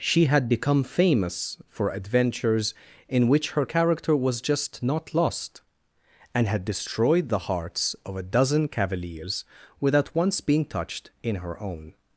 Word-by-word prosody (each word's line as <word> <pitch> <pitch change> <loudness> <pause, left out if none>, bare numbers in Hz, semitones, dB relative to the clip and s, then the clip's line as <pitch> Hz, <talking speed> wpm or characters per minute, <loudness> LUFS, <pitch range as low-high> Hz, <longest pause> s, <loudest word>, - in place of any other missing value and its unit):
She 170 0 +5
had 140 -4 +3
become 135 +4 +2
famous 130 - +1
for - - -2
adventures 110 +1 +1 0.3
in 125 -2 +3
which 150 +4 +3
her 145 -3 0
character 165 0 +2
was 130 -3 0
just 145 +2 -1
not 150 +6 -2
lost, 165 +1 -1 0.7
and 120 -2 +2
had 105 -2 -2
destroyed 120 - +1
the 105 -4 +1
hearts 90 -2 0
of 95 0 -8
a 95 - -5
dozen 135 +10 +2
cavaliers 90 - -4 0.4
without 140 +2 +2
once 185 +4 +2
being 150 +1 +2
touched - - -7
in 115 -3 -1
her 90 0 -8
own. 85 -6 -9
125 Hz, 150 wpm, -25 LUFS, 100-150 Hz, 0.7 s, She